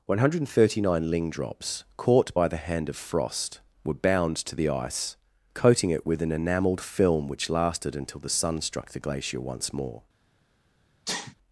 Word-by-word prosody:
One 95 - +1
hundred 140 +5 +3
thirty 110 -2 +5
nine 80 -2 +1
ling 85 -1 0
drops, - - -5
caught 125 +1 +4
by 85 -1 +4
the 80 - -4
hand 80 -1 -4
of 75 - -6
frost, - - -3 0.2
were 80 - -2
bound 85 0 +2
to - - -4
the 80 -1 +1
ice, 65 -3 -3 0.4
coating 120 -7 +6
it 80 - -2
with 80 0 0
an 80 - -1
enameled 90 +3 +1
film 85 -8 +2
which 70 -1 -3
lasted 85 -1 -1
until 70 -3 -9
the - - -9
sun 80 -2 +1
struck 80 - -4
the - - -9
glacier 70 -3 -4
once 65 -1 -5
more. 65 -3 -7
80 Hz, 170 wpm, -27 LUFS, 75-95 Hz, 0.4 s, coating